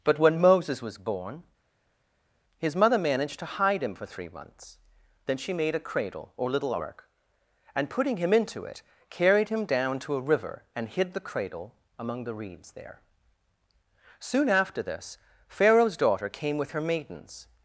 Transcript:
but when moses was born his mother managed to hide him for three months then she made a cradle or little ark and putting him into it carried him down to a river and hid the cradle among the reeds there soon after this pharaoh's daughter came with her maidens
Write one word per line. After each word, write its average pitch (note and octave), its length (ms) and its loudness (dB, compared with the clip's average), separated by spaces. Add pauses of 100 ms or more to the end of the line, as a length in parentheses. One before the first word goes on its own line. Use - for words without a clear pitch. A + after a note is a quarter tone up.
but D3 160 4
when D#3+ 220 6
moses F3+ 400 6
was G#2+ 160 -8
born G2 460 -6 (1160)
his D3+ 180 -2
mother A3 220 4
managed D3 420 0
to - 180 -10
hide G3 240 0
him G#2+ 120 -4
for G2+ 120 -12
three F2+ 220 -12
months - 500 -18 (460)
then C3 140 -2
she F#3 160 -6
made D#3 200 0
a D#3+ 60 -2
cradle F2+ 560 -6
or B2 140 -2
little C3+ 240 -2
ark - 340 -8 (680)
and C#3+ 140 -2
putting B3+ 300 -2
him F3 160 2
into G3 320 0
it - 160 -14 (260)
carried G3+ 400 4
him A3 160 -2
down C3 360 0
to C#3+ 160 -4
a C3 100 -4
river G#2 480 0
and A2+ 140 -4
hid F#3 240 -2
the F#3+ 120 -8
cradle F#2+ 520 -6 (200)
among A#2 280 -8
the A2+ 100 -6
reeds F#2+ 380 -12
there - 300 -18 (1160)
soon C#4 300 0
after F#3+ 340 2
this - 340 -8 (300)
pharaoh's A3 500 4
daughter G2+ 320 2
came D3 280 -4
with C#3+ 160 -4
her D#3 80 -2
maidens D#3 680 -6 (180)